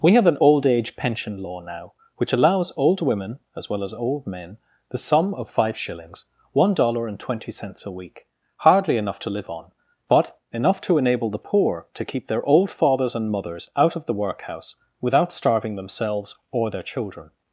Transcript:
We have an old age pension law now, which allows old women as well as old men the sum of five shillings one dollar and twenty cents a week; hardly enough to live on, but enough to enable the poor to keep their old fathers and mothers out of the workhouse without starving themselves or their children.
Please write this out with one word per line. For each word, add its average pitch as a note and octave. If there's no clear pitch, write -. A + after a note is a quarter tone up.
We F#3
have A3+
an D#3+
old D3
age A#2+
pension A2
law F2+
now, F2
which -
allows F3
old D#3+
women A2
as -
well G2+
as G2
old B2
men F#2
the B2
sum E3+
of A#2+
five A2
shillings E2+
one F#3
dollar A#2
and G2+
twenty A2+
cents -
a G2+
week; F#2
hardly E3+
enough G2+
to G#2+
live G2+
on, E2
but -
enough C3
to E3
enable B2
the G#2
poor A#2+
to A2
keep -
their A2
old F3
fathers C3
and A2+
mothers F2+
out D#3
of D#3
the A#2+
workhouse G2
without C#3
starving A2+
themselves G2+
or A2+
their F#2+
children. F2+